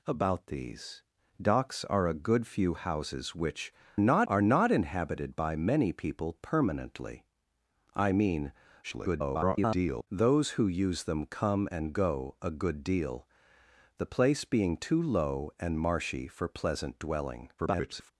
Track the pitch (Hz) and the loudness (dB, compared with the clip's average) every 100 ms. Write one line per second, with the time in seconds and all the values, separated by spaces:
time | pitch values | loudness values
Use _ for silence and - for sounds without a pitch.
0 | - 78 95 90 - 71 62 55 - - | -4 0 0 0 -4 -6 -6 -10 -14 -18
1 | _ _ _ - 104 117 131 - - 101 | _ _ _ -2 2 2 0 -8 -2 2
2 | 87 78 80 117 113 - 92 80 90 78 | 2 0 2 2 2 0 0 0 -2 -4
3 | 73 69 - 82 80 - - _ - - | -4 -8 -8 -4 -4 -4 -12 _ -6 2
4 | 104 170 240 101 104 143 233 202 73 92 | 4 4 4 4 6 6 4 2 0 -2
5 | 78 - 71 - 80 78 87 151 104 - | -2 -4 -6 -2 -2 0 2 2 2 0
6 | 82 - 80 - - 160 117 71 64 - | -6 -4 -8 -8 -2 0 0 -2 -8 -10
7 | 58 58 _ _ _ _ _ _ _ - | -12 -12 _ _ _ _ _ _ _ 0
8 | 101 95 104 80 71 - _ - - - | 4 4 4 2 -4 -8 _ -18 -14 -6
9 | 95 80 71 73 90 - 107 95 87 60 | -2 -2 0 0 0 2 0 2 0 -2
10 | - 92 117 147 143 - 104 87 95 87 | -6 2 4 4 2 0 0 2 0 -2
11 | - 78 73 - 107 101 101 85 78 76 | -2 -4 -4 -2 0 2 0 -2 -4 0
12 | 92 69 65 - 90 76 87 73 69 92 | 0 0 -6 -6 -6 -2 -2 -2 0 0
13 | 71 62 - _ _ _ _ _ _ _ | 0 -6 -12 _ _ _ _ _ _ _
14 | 170 - 131 143 - 117 95 82 - 160 | -4 2 2 2 0 2 2 0 0 0
15 | 165 98 73 69 76 - 87 80 82 82 | 2 2 2 -2 -6 -6 -2 0 2 0
16 | - 67 65 - 85 - 85 73 76 - | -2 -6 -8 -6 -8 -2 -2 -2 -6 -8
17 | 76 76 71 60 - _ 82 92 67 - | -6 -4 -4 -8 -16 _ -2 0 -2 -8
18 | - | -16